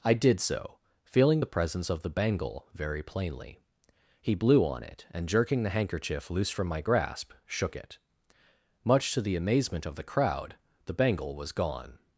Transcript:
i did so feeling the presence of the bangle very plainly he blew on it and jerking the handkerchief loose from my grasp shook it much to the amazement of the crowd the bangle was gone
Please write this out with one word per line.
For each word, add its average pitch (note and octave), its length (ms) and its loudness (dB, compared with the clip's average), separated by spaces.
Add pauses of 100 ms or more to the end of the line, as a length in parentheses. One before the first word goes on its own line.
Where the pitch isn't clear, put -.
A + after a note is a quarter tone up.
i A#2 120 6
did A#2 240 4
so - 400 -4 (260)
feeling D3 380 4
the C#3+ 60 0
presence F2 440 -2
of E2 120 -2
the F2 60 -2
bangle E2 640 -2
very D2+ 300 -4
plainly C2+ 560 -8 (640)
he A2 120 0
blew A2+ 300 6
on B1 200 -4
it - 260 -18
and F2 160 -4
jerking A2+ 380 2
the F#2+ 100 -2
handkerchief F2 560 -4
loose F#2 200 0
from F#2 180 -2
my D#2+ 120 -4
grasp - 520 -2 (120)
shook - 300 -4
it - 240 -14 (880)
much C3 300 4
to B2+ 60 0
the G2+ 160 -2
amazement F#2+ 480 0
of D2+ 120 -8
the - 80 -10
crowd G2+ 500 -2 (300)
the - 80 -8
bangle F2 420 0
was D2 160 -8
gone C2+ 480 -4 (180)